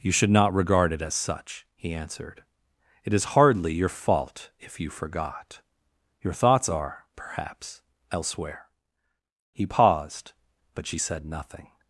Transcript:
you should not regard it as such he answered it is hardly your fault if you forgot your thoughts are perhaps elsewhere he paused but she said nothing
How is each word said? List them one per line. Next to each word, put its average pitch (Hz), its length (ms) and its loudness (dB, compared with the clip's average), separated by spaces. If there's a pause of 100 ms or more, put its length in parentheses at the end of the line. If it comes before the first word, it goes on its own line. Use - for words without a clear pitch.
you 95 100 0
should 101 200 4
not 104 220 6
regard 92 400 4
it 78 100 -6
as 78 100 -6
such - 640 -8
he 85 180 -8
answered - 500 -12 (600)
it - 80 0
is - 220 0
hardly 117 380 6
your 87 160 0
fault - 600 -2 (100)
if - 200 -20
you 80 100 -6
forgot 78 720 -10 (600)
your 92 120 -4
thoughts 123 340 4
are 78 380 -4 (100)
perhaps - 680 -12 (280)
elsewhere 80 560 -6 (840)
he 101 140 -2
paused 85 680 2 (440)
but - 100 -8
she 85 140 -6
said 80 260 -6
nothing 78 480 -12 (180)